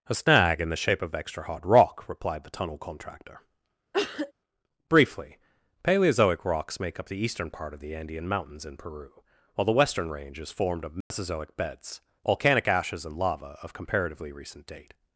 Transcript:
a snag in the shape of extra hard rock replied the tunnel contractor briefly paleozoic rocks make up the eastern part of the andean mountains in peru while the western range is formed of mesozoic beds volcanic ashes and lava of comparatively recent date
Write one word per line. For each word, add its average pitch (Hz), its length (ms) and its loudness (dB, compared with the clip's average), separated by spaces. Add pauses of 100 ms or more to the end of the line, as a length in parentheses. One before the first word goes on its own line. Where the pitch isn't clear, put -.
a 120 80 -2
snag 90 440 6
in 82 100 0
the 82 60 0
shape - 260 0
of 82 120 -6
extra 80 300 -8
hard 80 220 -8
rock 110 440 6
replied 80 340 -4
the - 60 -18
tunnel 80 300 -6
contractor - 640 -14 (1500)
briefly 123 500 4 (460)
paleozoic 123 600 4
rocks 82 360 -2
make 87 180 -4
up - 80 -8
the 98 120 -8
eastern 92 320 -4
part 76 240 -10
of 73 60 -16
the 76 140 -8
andean 80 320 -8
mountains 78 380 -6
in 71 120 -12
peru 73 460 -14 (320)
while 101 100 0
the 110 80 4
western 113 380 2
range 71 280 -10
is 78 120 -10
formed 87 340 -2
of 78 120 -10
mesozoic 85 600 -8
beds - 440 -8 (240)
volcanic 127 420 4
ashes 87 380 0
and 78 120 -8
lava 76 460 -4
of - 100 -14
comparatively 80 600 -4
recent 71 340 -16
date - 280 -18 (200)